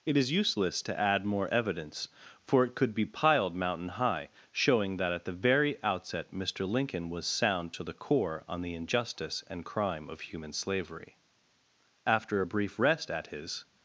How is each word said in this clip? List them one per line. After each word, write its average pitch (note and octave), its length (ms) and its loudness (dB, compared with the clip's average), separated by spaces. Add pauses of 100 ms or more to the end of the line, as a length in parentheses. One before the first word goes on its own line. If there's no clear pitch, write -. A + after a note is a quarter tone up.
It C#3+ 140 2
is C3 140 4
useless B2+ 520 2
to - 160 -4
add G2+ 260 2
more G2+ 280 0
evidence, E2+ 540 -2 (360)
for B2+ 200 6
it B2 100 0
could A#2 220 2
be G#2+ 100 2
piled A#2+ 500 2
mountain F2+ 340 -2
high, F2+ 400 -2 (220)
showing G2+ 460 2
that F2+ 160 0
at F2 120 -6
the F#2+ 60 -4
very B2+ 520 2
outset F#2 500 -2
Mister F#2+ 320 -2
Lincoln F#2+ 460 -2
was E2+ 160 -4
sound F#2 480 0
to - 100 -10
the E2+ 100 -6
core F2+ 540 0
on F2 140 -4
the F2 140 -4
injustice F#2 760 -2
and F2 160 -6
crime E2+ 440 -2
of D#2 120 -10
human D#2 320 -10
slavery. F2+ 640 -6 (920)
After A2 340 2
a F#2 60 2
brief G2+ 320 -2
rest D3+ 340 2
at E2 180 -4
his D#2 360 -8 (220)